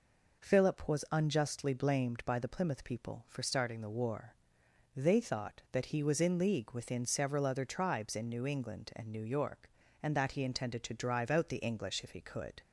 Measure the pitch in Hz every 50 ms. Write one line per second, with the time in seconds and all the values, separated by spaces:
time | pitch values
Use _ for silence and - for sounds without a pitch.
0 | _ _ _ _ _ _ _ _ - - 202 196 190 190 180 - - - 151 143
1 | - - 156 156 156 151 139 156 147 139 - - - 139 135 123 135 143 139 135
2 | 127 120 120 - - - 123 123 123 123 - - 185 165 135 - - - 123 110
3 | - - 107 113 - - - - 127 - - 139 123 117 117 113 110 104 107 117
4 | 123 117 107 - - 117 - _ _ _ _ _ _ _ _ _ _ _ _ 131
5 | 135 165 202 240 233 - 127 107 104 92 - - - _ - 127 - - - 151
6 | 143 147 147 147 165 175 180 170 175 208 202 139 107 - - 120 117 - 127 120
7 | 123 117 - - 143 139 143 147 143 135 127 139 131 - - - 185 185 147 113
8 | 104 - - 104 113 117 117 120 123 143 147 139 120 110 104 - 104 - - -
9 | 110 110 107 110 110 110 131 147 135 - - _ - - _ _ _ - _ _
10 | - 151 147 143 135 131 - 143 135 127 127 - 131 123 117 117 - - 120 -
11 | - 123 123 120 120 113 147 165 165 - 131 - - 117 117 104 107 95 - -
12 | - - - 90 - - - 117 80 - - - - _